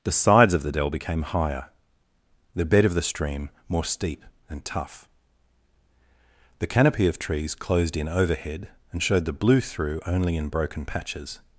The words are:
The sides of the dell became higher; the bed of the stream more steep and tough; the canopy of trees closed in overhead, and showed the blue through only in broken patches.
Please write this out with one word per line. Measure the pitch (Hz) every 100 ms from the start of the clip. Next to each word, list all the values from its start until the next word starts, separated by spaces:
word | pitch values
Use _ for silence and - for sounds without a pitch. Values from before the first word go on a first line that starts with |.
The | -
sides | - - 107 113
of | 85
the | 71
dell | 73 73
became | 73 - 82
higher; | 76 90 76 67 - _ _ _ _ _ _ _ _
the | 90
bed | 82 104
of | 104
the | 87
stream | - - 76 71 71 _ _
more | 82
steep | - - 90 71 - _ _
and | 73
tough; | - - 69 - _ _ _ _ _ _ _ _ _ _ _ _ _ _ _ _
the | -
canopy | 123 147 139 92
of | -
trees | - 76 76
closed | - - 90 85 78
in | 78
overhead, | 87 90 82 - 78 - _ _
and | 87
showed | - 95 80
the |
blue | 73 107 131
through | - - 76 78 -
only | 90 90 82
in | 76
broken | 80 78 80 71
patches. | 87 - 76 69 - _